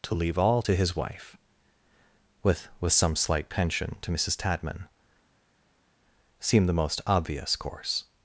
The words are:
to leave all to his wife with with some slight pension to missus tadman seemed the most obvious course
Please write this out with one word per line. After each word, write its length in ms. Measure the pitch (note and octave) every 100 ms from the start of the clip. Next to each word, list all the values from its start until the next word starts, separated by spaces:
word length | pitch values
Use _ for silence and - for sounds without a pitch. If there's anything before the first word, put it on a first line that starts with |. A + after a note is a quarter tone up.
to 120 | -
leave 220 | E2+ E2+ E2+
all 240 | F2 A#2+
to 160 | A2 F2+
his 180 | F2+
wife 420 | E2 B1+ - - - _ _ _ _ _ _ _ _ _ _
with 240 | G2 F2 - -
with 140 | F2
some 240 | - E2+ D#2+
slight 320 | - D#2 D2+
pension 480 | - F2 - C#2+ -
to 100 | -
missus 260 | E2 - -
tadman 520 | G2 E2+ D#2+ - F#2 _ _ _ _ _ _ _ _ _ _ _ _ _ _ _
seemed 280 | - A2+ F2+
the 140 | E2+
most 200 | D2+ -
obvious 500 | - F#2 D#2+ C#2+ -
course 500 | - - - - - - _